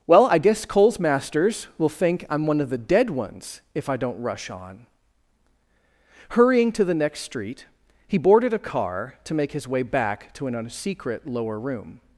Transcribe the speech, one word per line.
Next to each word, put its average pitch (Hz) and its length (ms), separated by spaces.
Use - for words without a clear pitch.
"Well, 202 220
I 175 100
guess 208 260
Coles 214 340
Masters 156 680
will 156 120
think 175 400
I'm 151 180
one 151 140
of 139 80
the 127 80
dead 180 320
ones 104 520
if 151 140
I 269 80
don't 120 240
rush 107 280
on." 95 380
Hurrying 240 440
to 208 120
the 175 100
next 151 260
street, 110 440
he 202 100
boarded 214 360
a 214 60
car 104 640
to - 100
make 147 180
his 143 160
way 131 160
back 110 520
to 139 120
an 117 220
secret - 580
lower 113 320
room. 117 420